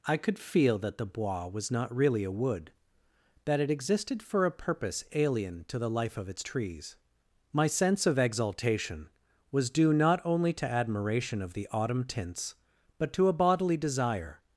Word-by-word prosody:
I 155 +1 +3
could 215 +6 -2
feel 135 - +3
that 105 -1 -5
the 115 - -4
Bois 95 -4 -4
was 105 +3 -5
not 120 0 -2
really 130 -6 +3
a 95 - -4
wood, 105 -6 -3 0.7
that 145 -1 +2
it 145 0 +1
existed 205 - 0
for 195 -4 +2
a 180 - +2
purpose 165 +2 -4
alien 110 - 0
to - - -5
the 120 -1 -2
life 115 0 -2
of 100 -3 -7
its 95 0 -7
trees; 90 - -6 0.6
my 150 +1 +4
sense 185 +6 +3
of 160 -7 +4
exaltation 110 -8 0 0.4
was 135 -3 +1
due 160 +3 +5
not 160 +4 +5
only 170 0 +2
to - - -4
admiration 115 -1 -1
of 90 -1 -9
the 100 -1 -7
autumn 115 +3 0
tints 90 -8 -6 0.4
but 155 -1 -2
to 190 0 +5
a - - +5
bodily 180 -1 +4
desire. 120 - -2
125 Hz, 175 wpm, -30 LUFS, 105-155 Hz, 0.7 s, due